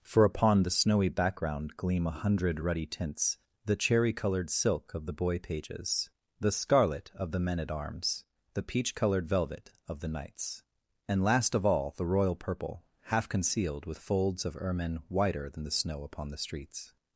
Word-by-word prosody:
For 110 -1 +6
upon 105 0 +5
the 90 - -2
snowy 100 +1 +5
background 80 -5 -2
gleam 90 -2 0
a 80 -1 -4
hundred 90 -3 +1
ruddy 80 -1 -2
tints, 75 -4 0 0.3
the 105 -1 +2
cherry 115 +1 +4
colored 95 -7 -1
silk - - +1
of 80 -2 -7
the - - -4
boy 90 +3 -1
pages, 80 -4 -3 0.3
the 105 -1 +2
scarlet - - +4
of 95 -5 -6
the 90 - 0
men 90 -1 -1
at 80 - -5
arms, 75 -2 -3 0.3
the - - -2
peach 125 0 -1
colored 95 -6 +1
velvet - - -2 0.2
of 75 - -8
the 85 - -5
knights, 80 -3 -6 0.5
and 100 -1 +1
last 115 +2 +4
of 105 -4 +1
all 105 - +2
the 90 - -2
royal 95 0 +2
purple, 85 0 -7 0.2
half 110 0 +1
concealed 90 -6 0
with 80 -1 -7
folds 95 -2 0
of - - -4
ermine 85 -3 -3
whiter 90 -7 0
than 75 +3 -10
the 75 - -8
snow 75 -2 0
upon 75 0 -9
the 75 - -10
streets. 75 -4 -7
90 Hz, 180 wpm, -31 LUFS, 80-100 Hz, 0.5 s, For